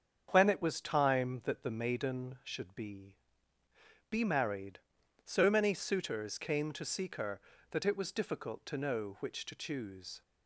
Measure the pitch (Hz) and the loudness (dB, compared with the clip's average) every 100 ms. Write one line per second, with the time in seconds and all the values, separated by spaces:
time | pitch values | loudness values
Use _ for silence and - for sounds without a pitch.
0 | _ _ - 185 202 196 165 - - 151 | _ _ 4 6 8 4 0 -2 0 4
1 | 139 131 127 127 - - 123 113 120 123 | 4 4 0 -2 -4 -4 -4 -2 -2 0
2 | 135 127 127 127 - - 92 92 107 98 | -2 -4 -6 -10 -10 -10 -10 -8 -8 -10
3 | 98 95 _ _ _ _ _ _ - - | -16 _ _ _ _ _ _ _ -20 -20
4 | _ 220 220 147 117 101 98 - _ _ | _ 0 2 4 2 0 -6 -14 _ _
5 | _ _ - - 190 214 208 185 - 190 | _ _ -4 4 6 6 4 0 0 -2
6 | - 113 107 - - 147 151 147 - - | 0 -4 -4 -6 -2 -2 -2 -6 -6 -4
7 | 185 - 107 98 - - _ 165 190 196 | -6 -4 -6 -6 -12 -20 _ -2 0 0
8 | 185 - 196 147 131 110 - 139 143 117 | -4 -4 -4 -4 -6 -8 -6 -4 -2 -2
9 | 104 98 127 - - - - 143 104 95 | -4 -6 -8 -6 -10 -10 -6 -6 -6 -10
10 | 90 - _ _ | -14 -14 _ _